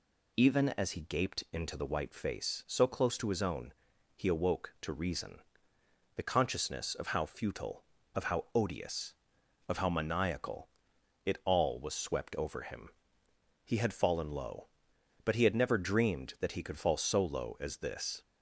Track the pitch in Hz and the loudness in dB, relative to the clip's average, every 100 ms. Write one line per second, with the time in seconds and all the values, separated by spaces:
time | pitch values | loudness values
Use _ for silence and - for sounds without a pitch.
0 | _ _ _ - 131 135 139 - 95 87 | _ _ _ 6 6 6 2 0 -2 -4
1 | 78 76 92 - - 82 80 67 69 73 | -4 -2 -2 -4 -6 -6 -4 -4 -2 -2
2 | 69 - 76 55 - - - - 127 - | -4 -4 -4 -4 -6 -8 -8 4 4 6
3 | 123 - 110 90 95 73 60 - _ _ | 2 2 -2 2 0 0 -8 -16 _ _
4 | _ - 95 82 90 80 - _ - 71 | _ -2 0 4 2 2 -4 _ -8 -2
5 | 90 82 50 50 _ _ _ _ _ _ | -2 -2 -6 -14 _ _ _ _ _ _
6 | _ - - 127 127 95 - 65 - - | _ -8 0 2 2 0 -4 -4 -6 -6
7 | - 90 78 - 104 - 57 - _ _ | -2 -2 -2 -2 -4 -2 -8 -8 _ _
8 | _ 98 - 87 - 120 101 - - - | _ -4 -2 -2 0 0 2 -2 -8 -8
9 | - _ _ _ _ _ - 101 92 82 | -10 _ _ _ _ _ -6 0 2 2
10 | 78 85 95 73 - 53 - _ _ _ | 0 0 0 -2 -6 -8 -12 _ _ _
11 | _ _ - 95 - 90 76 62 76 - | _ _ -2 0 2 4 4 0 -6 -6
12 | - 76 - 73 78 - - 58 - _ | -2 -4 -2 -4 -4 -6 -10 -12 -14 _
13 | _ _ _ _ _ _ - 113 113 - | _ _ _ _ _ _ -4 0 0 2
14 | 92 82 76 71 60 50 - _ _ _ | 2 2 -2 -4 -6 -10 -14 _ _ _
15 | _ _ - 110 113 110 123 113 90 107 | _ _ -2 4 4 6 2 2 2 4
16 | 117 76 65 - 90 87 80 80 87 76 | 4 0 -6 -4 -4 -4 -6 0 2 2
17 | - 104 90 69 58 - 71 - 62 50 | 2 2 2 -2 -6 -6 -8 -4 -6 -6
18 | - - _ _ | -8 -8 _ _